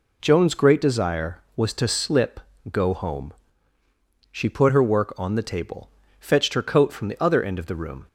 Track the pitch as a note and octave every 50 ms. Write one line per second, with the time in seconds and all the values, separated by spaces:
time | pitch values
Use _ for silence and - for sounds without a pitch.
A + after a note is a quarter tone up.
0 | _ _ _ _ - - D3 E3+ F3+ E3 - - - C#3 D3+ D#3 - C#3+ B2 A#2
1 | G2 E2+ E2+ E2 D#2+ E2 F2+ - _ _ _ - A2+ G#2+ - - B2+ A2 - -
2 | - - D#3+ C3 A2+ - _ - - _ _ _ _ A2 - G#2+ F#2 F#2 F#2 -
3 | - E2+ C#2+ C#2 C#2 D2 - _ _ _ _ _ _ _ _ _ _ _ _ _
4 | _ _ _ _ _ _ - - - A2 - - C#3+ C3+ C3 C#3 C3 A2 G#2+ G#2
5 | G#2 - - - F#2 F#2 G#2+ A2+ A2 - - F2+ - - - - - - _ _
6 | _ _ _ _ - - D3 C#3+ - - - B2+ A#2+ - - D3+ C#3+ - - -
7 | A2 G2+ - - D3+ E3+ E3+ B2 - G2+ F#2 F2 E2+ - F#2 D#2+ E2 D2 C2+ C2+
8 | C2+ _